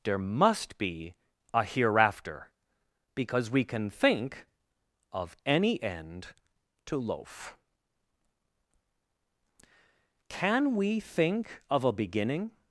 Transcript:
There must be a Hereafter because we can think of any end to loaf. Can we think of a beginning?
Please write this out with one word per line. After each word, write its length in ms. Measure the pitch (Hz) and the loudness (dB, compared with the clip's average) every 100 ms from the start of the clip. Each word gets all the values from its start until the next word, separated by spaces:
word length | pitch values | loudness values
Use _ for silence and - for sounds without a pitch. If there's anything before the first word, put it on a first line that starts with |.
There 140 | - 98 | 0 -2
must 600 | 95 113 208 214 - - | -2 4 4 4 -8 -6
be 380 | 98 82 82 - _ _ _ | -6 -6 -12 -14 _ _ _
a 100 | 117 | -2
Hereafter 880 | 107 135 117 107 107 - 90 76 - _ _ _ _ _ _ | 0 2 4 6 4 4 -12 -12 -16 _ _ _ _ _ _
because 380 | - 123 123 113 | -6 0 0 2
we 120 | 135 | 0
can 260 | 120 113 104 | 0 -4 -4
think 580 | - 269 160 117 - - _ _ _ _ _ _ | 2 2 2 -4 -10 -20 _ _ _ _ _ _
of 240 | 95 87 - | -6 -6 -6
any 360 | - 151 214 233 | 0 2 2 0
end 440 | 107 85 80 87 - - _ _ _ _ | -4 -6 -10 -12 -14 -20 _ _ _ _
to 120 | - 147 | -6 -4
loaf. 600 | 113 73 - - - - _ _ _ _ _ _ _ _ _ _ _ _ _ _ _ _ _ _ _ _ - _ _ _ _ _ _ | -4 -6 -8 -16 -16 -18 _ _ _ _ _ _ _ _ _ _ _ _ _ _ _ _ _ _ _ _ -20 _ _ _ _ _ _
Can 460 | - 185 240 285 | -2 0 2 2
we 240 | 220 196 220 | 0 0 -2
think 600 | - - 165 214 220 - _ | -4 0 2 0 -6 -14 _
of 140 | 139 | 2
a 80 | 127 | 2
beginning? 600 | 107 101 104 107 151 220 _ _ | 0 -2 0 0 -2 -6 _ _